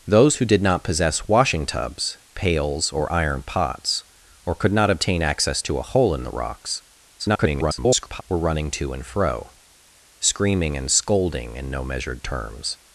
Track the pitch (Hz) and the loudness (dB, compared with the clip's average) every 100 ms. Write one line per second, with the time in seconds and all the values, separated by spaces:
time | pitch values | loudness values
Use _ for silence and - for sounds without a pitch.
0 | - 107 147 - 113 101 98 87 - 80 | 4 6 6 4 4 4 4 2 0 0
1 | 82 - - 110 135 80 71 60 60 - | 0 0 2 4 4 0 -4 -4 -6 -6
2 | - - _ - 92 80 73 71 - 71 | -8 -8 _ -2 0 0 0 -2 -2 -2
3 | - 85 76 67 - 98 71 60 - - | -2 0 0 -2 -4 -2 -2 -4 -6 -6
4 | - _ - - - 85 104 104 104 90 | -8 _ -20 -10 -6 0 2 4 2 2
5 | - 87 78 73 - 69 - 69 - 131 | 0 0 0 0 -2 -2 -4 -4 0 2
6 | 117 71 60 - 60 - - - _ _ | 2 0 -4 -6 -6 -8 -10 -10 _ _
7 | _ _ - 107 82 71 78 - 123 127 | _ _ -2 2 2 2 0 0 2 2
8 | - - - 85 80 78 76 - 71 65 | -2 -14 -4 0 0 0 -2 -4 -6 -6
9 | - 101 85 58 - - _ _ _ _ | -6 -2 0 -2 -8 -20 _ _ _ _
10 | _ _ - - 101 95 80 71 65 - | _ _ -2 2 2 2 0 -2 0 0
11 | - 101 90 71 60 60 67 67 65 65 | 4 2 2 -2 -8 -10 -6 -6 -4 -6
12 | 64 60 - 64 53 55 - - _ | -6 -8 -6 -6 -8 -8 -10 -10 _